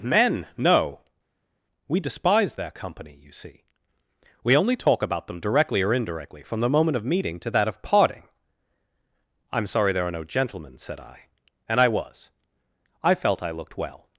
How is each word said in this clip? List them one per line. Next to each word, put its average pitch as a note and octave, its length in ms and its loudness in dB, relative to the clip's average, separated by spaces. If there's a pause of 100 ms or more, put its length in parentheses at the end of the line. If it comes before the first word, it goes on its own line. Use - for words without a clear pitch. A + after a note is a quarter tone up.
"Men D3+ 440 0 (100)
no. C3 440 2 (880)
We F3 100 2
despise F#3 560 0
their E2 180 -8
company, D#2 480 -12
you C#2+ 120 -20
see. - 320 -18 (800)
We B2 120 4
only A3 220 4
talk C3+ 240 2
about F2 260 -4
them F2 140 -10
directly A2 400 2
or G2 120 2
indirectly E2+ 500 -6
from A2 180 -4
the A#2+ 80 2
moment D3+ 280 2
of G#2+ 80 -4
meeting B2 360 -2
to A#2 100 -6
that G#2+ 160 2
of - 140 -6
parting." - 440 2 (1300)
"I'm G#2+ 140 -2
sorry G2+ 260 2
there F2+ 160 0
are E2+ 120 -4
no E2 40 -8
gentlemen," E2 540 -6
said - 220 -10
I, - 300 -20 (380)
and A2+ 140 2
I B2+ 60 6
was. G2+ 420 -4 (720)
I F3+ 120 4
felt G2+ 260 0
I E2+ 80 -4
looked D#2+ 260 -8
well. - 440 -8